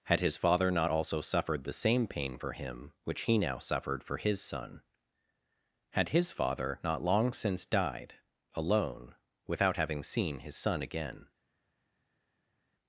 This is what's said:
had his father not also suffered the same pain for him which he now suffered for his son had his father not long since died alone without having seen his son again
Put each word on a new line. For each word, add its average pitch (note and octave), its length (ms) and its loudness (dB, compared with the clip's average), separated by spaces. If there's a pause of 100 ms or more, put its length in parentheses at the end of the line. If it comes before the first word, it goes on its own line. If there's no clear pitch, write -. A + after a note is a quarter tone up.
had F2 140 4
his F2 180 2
father F2 340 4
not E2 200 2
also D#2+ 320 0
suffered D2+ 440 0
the C#2+ 80 -4
same A#2 340 2
pain C2+ 320 -6
for C2+ 160 -6
him B1+ 400 -8 (120)
which - 180 -4
he A2+ 160 2
now C#2 220 0
suffered C#2 440 -2
for D2 140 -4
his G#2 240 0
son A1 400 -6 (1080)
had F#2 180 2
his F3 220 0
father C2+ 520 -2
not D#2 180 0
long G#2+ 320 2
since F#2 320 -2
died C#2+ 500 -2 (380)
alone D#2+ 600 0 (320)
without F2+ 300 2
having D2+ 280 -2
seen D#2+ 360 -2
his D2+ 160 -6
son F2+ 260 0
again C2 460 -6 (1600)